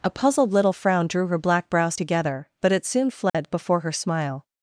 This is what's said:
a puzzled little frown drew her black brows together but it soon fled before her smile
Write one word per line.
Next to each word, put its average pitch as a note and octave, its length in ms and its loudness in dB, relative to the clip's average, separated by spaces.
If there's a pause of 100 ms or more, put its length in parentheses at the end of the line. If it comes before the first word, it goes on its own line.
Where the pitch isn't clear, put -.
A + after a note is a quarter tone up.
a F#3 60 0
puzzled C4+ 420 0
little G3 220 4
frown F3+ 340 0
drew F3+ 200 -2
her F3 100 0
black F3 320 0
brows E3+ 260 0
together D#3 560 -4 (120)
but F#3+ 100 4
it - 160 0
soon B3+ 240 0
fled E3 400 -2
before F3 300 0
her D#3+ 100 -6
smile D3 560 -4 (160)